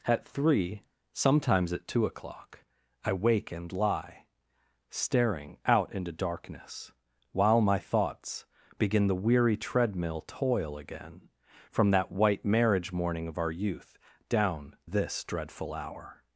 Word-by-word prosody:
At 120 Hz, -1 st, +2 dB
three, 105 Hz, -, +1 dB, 0.3 s
Sometimes 125 Hz, -, +3 dB
at 90 Hz, -, -6 dB
two -, -, +2 dB
o'clock, -, -, -11 dB, 0.4 s
I -, -, 0 dB
wake 110 Hz, +3 st, +1 dB
and 85 Hz, 0 st, -8 dB
lie, 105 Hz, +3 st, -2 dB, 0.6 s
Staring 105 Hz, -, 0 dB
out -, -, +4 dB
into 90 Hz, -3 st, -4 dB
darkness; 85 Hz, +1 st, -7 dB, 0.4 s
while 110 Hz, +4 st, +5 dB
my 100 Hz, -2 st, +4 dB
thoughts -, -, -2 dB, 0.3 s
Begin 105 Hz, -1 st, +3 dB
the 95 Hz, -, +2 dB
weary 115 Hz, +3 st, +3 dB
treadmill 90 Hz, -11 st, -1 dB
toil 100 Hz, -, -2 dB
again, 75 Hz, -, -13 dB, 0.4 s
From 105 Hz, -3 st, +3 dB
that 95 Hz, -1 st, +2 dB
white 105 Hz, +1 st, +2 dB
marriage 100 Hz, -4 st, +3 dB
morning 85 Hz, -2 st, -2 dB
of 80 Hz, -, -10 dB
our 85 Hz, -1 st, -1 dB
youth 95 Hz, +2 st, -5 dB, 0.3 s
Down 85 Hz, -10 st, 0 dB
this -, -, -2 dB
dreadful -, -, -6 dB
hour. -, -, -10 dB
100 Hz, 130 wpm, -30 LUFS, 85-110 Hz, 0.6 s, while